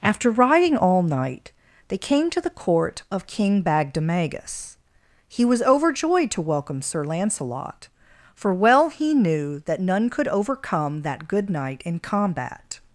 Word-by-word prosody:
After 210 +4 +2
riding 295 +6 +5
all 185 -5 +4
night, 130 -5 -4 0.4
they - - -3
came 285 - +1
to 345 - -2
the 350 0 -4
court 170 - -1
of 195 -1 -5
King 200 -2 +1
Bagdemagus. 160 0 -2 0.5
He 240 - -1
was 240 0 +3
overjoyed 320 - +3
to 180 - -2
welcome 150 -3 -4
Sir 150 +2 -3
Lancelot, 160 - -5 0.4
for 200 - -1
well 245 - +6
he 310 0 -2
knew 155 - +1
that 165 +2 -3
none 190 +5 +1
could 295 +2 -2
overcome 185 - -2
that 155 +1 -7
good 200 0 -2
knight 135 -6 -5
in 170 0 -5
combat. 200 -10 -4
190 Hz, 150 wpm, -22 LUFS, 155-250 Hz, 0.5 s, well